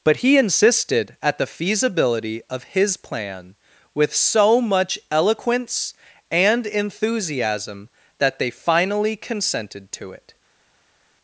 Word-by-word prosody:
But 155 Hz, -1 st, +4 dB
he 270 Hz, +3 st, +4 dB
insisted 220 Hz, -, +3 dB
at -, -, -1 dB
the -, -, -1 dB
feasibility 160 Hz, -, -1 dB
of 130 Hz, 0 st, -8 dB
his 195 Hz, 0 st, 0 dB
plan 95 Hz, -2 st, -10 dB, 0.4 s
with 150 Hz, 0 st, +1 dB
so 220 Hz, +3 st, +5 dB
much 190 Hz, -5 st, 0 dB
eloquence 230 Hz, +8 st, 0 dB, 0.4 s
and 210 Hz, +7 st, +3 dB
enthusiasm 155 Hz, -, -3 dB, 0.3 s
that 135 Hz, -1 st, +1 dB
they 125 Hz, -, -1 dB
finally 200 Hz, -, 0 dB
consented 115 Hz, -, -5 dB
to -, -, -10 dB
it. -, -, -22 dB
190 Hz, 110 wpm, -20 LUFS, -, 0.4 s, so